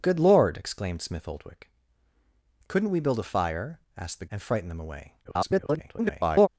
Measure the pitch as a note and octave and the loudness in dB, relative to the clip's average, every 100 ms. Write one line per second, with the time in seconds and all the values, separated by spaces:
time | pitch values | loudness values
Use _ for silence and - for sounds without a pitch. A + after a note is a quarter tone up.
0 | F3+ F3 F3 G3 G2+ - - - F#2+ E2+ | 0 4 8 8 6 0 -12 -6 -4 -4
1 | - E2+ - D2+ - - - _ _ _ | -6 -8 -8 -12 -12 -20 -20 _ _ _
2 | _ _ _ _ _ _ _ F#3+ G#3 F3 | _ _ _ _ _ _ _ -2 2 0
3 | D3 A#2 - G2 E2+ E2 B2 E3 _ - | 2 0 0 0 0 -2 -8 -12 _ -12
4 | E2+ - E2+ G#2 - A2 F2 E2 D#2+ C#2+ | -12 -10 -10 -10 -4 -4 -2 -10 -10 -12
5 | - _ - - - F#3+ - D#3+ - - | -16 _ -6 -4 0 0 0 -4 -4 -4
6 | A3 - E3+ D#3+ G#3 | -4 0 0 4 4